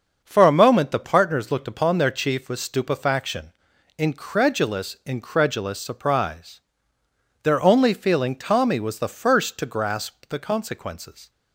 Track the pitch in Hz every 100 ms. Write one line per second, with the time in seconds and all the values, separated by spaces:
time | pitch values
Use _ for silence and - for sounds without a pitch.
0 | _ _ _ 208 180 151 233 226 139 131
1 | - 175 185 147 113 139 - - 160 180
2 | 135 - 139 131 - 123 - 135 123 135
3 | 143 135 - - 80 _ _ _ _ -
4 | 156 - - 202 277 254 131 98 95 -
5 | - 123 - 160 151 117 98 101 - 120
6 | 143 139 92 80 - - _ _ _ _
7 | _ _ _ _ 151 147 165 247 254 190
8 | 190 160 127 131 - 220 254 135 107 -
9 | 113 - 240 254 - - 131 110 107 107
10 | - _ _ 147 - 214 214 - 98 82
11 | - - - _ _